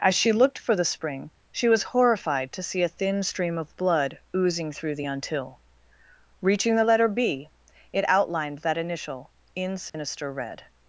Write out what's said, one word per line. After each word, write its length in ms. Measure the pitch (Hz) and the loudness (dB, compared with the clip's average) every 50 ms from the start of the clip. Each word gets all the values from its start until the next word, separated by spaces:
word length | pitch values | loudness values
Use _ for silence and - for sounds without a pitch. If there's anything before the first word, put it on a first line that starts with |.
| - | 4
As 120 | 190 190 | 4 2
she 160 | - - 233 | 4 2 2
looked 260 | 214 220 254 277 _ | 4 6 4 4 _
for 180 | - - - 220 | -4 0 0 0
the 80 | 180 175 | 2 2
spring 460 | - - - - 151 139 135 147 156 _ _ _ _ | -2 -2 -4 -6 -6 -6 -8 -10 -14 _ _ _ _
she 180 | - - 247 233 | -6 0 2 4
was 240 | 226 214 - - - | 4 2 2 0 2
horrified 580 | 247 247 240 226 190 - 165 143 135 131 135 - | 4 4 4 4 2 0 -2 -2 -2 -2 -4 -6
to 100 | - 180 | -10 -8
see 180 | - - 185 | -4 0 0
a 60 | 175 | 0
thin 340 | 165 - - 190 196 196 202 | 0 0 -2 -2 0 0 0
stream 380 | 190 - - - 180 170 170 170 | -2 -4 -2 -2 -2 -2 -2 -4
of 180 | 156 - _ | -6 -8 _
blood 400 | - 185 185 170 156 139 135 151 - _ _ - | -2 0 2 2 2 2 0 -4 -10 _ _ -2
oozing 380 | 185 185 180 170 170 165 156 | 2 2 2 0 0 -6 -6
through 240 | 147 - - 156 147 | -6 -6 -4 -4 -4
the 100 | 147 143 | -4 -4
until, 560 | 139 139 139 - - 160 143 127 135 135 _ _ _ _ _ _ _ _ _ - - - _ _ _ _ _ | -4 -4 -6 -4 -4 -4 -4 -4 -6 -14 _ _ _ _ _ _ _ _ _ -20 -20 -20 _ _ _ _ _
reaching 360 | - 190 202 202 - 226 226 | 0 2 2 2 2 2 2
the 100 | 226 220 | 4 4
letter 220 | 226 226 220 226 226 | 4 6 4 4 2
"B," 420 | 202 233 254 202 147 131 147 - _ _ _ - _ - - - | 2 0 0 0 -2 -4 -8 -14 _ _ _ -20 _ -20 -20 -4
it 140 | - 190 - - | -2 -2 2 4
outlined 520 | 185 196 202 - 170 160 151 147 147 147 | 4 4 4 2 0 -4 -2 -4 -6 -2
that 180 | - 165 156 165 | -2 -2 0 0
initial 520 | 165 170 175 156 - - 135 127 131 - _ _ _ _ _ | -2 -4 -6 -6 -6 -10 -10 -10 -12 -18 _ _ _ _ _
in 220 | 185 185 185 190 | -6 -6 -4 -6
sinister 560 | 185 - - - 156 151 - - - 147 139 | -6 -10 -10 -8 -8 -8 -8 -8 -6 -8 -6
red. 320 | 135 139 123 110 92 - - - _ _ _ | -6 -6 -8 -8 -10 -14 -18 -20 _ _ _